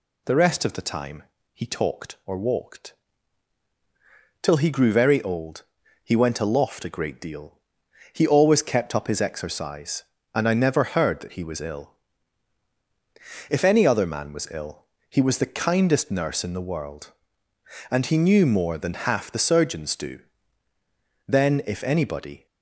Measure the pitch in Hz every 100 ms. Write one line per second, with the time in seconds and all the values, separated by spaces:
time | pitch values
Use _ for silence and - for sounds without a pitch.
0 | _ _ - 135 175 - 110 - - 80
1 | 69 78 _ _ _ _ 120 - 92 -
2 | - - - 95 110 120 - - - _
3 | _ _ _ _ _ _ _ _ _ _
4 | _ - _ _ - 160 160 135 120 107
5 | 131 143 98 87 80 76 _ _ _ _
6 | - 113 123 113 107 123 135 - 87 -
7 | 78 62 82 73 76 _ _ _ _ _
8 | - - 156 147 151 151 - 123 - 110
9 | - 104 104 - 85 - 76 73 73 -
10 | _ _ _ 110 110 113 131 135 127 165
11 | 135 80 - - 80 78 78 73 71 _
12 | _ _ _ _ _ _ _ _ _ _
13 | _ _ - - - 139 190 220 170 110
14 | 90 73 73 73 - 80 76 - _ _
15 | _ - 131 123 131 - - 180 190 147
16 | - 95 78 - 90 90 90 85 73 73
17 | - _ _ _ _ _ _ - - 127
18 | 131 160 175 208 156 104 85 80 87 82
19 | - 107 - 117 - 170 160 82 76 -
20 | 69 64 _ _ _ _ _ _ _ _
21 | _ _ - 135 143 143 - 101 123 160
22 | 135 73 71 71 _ _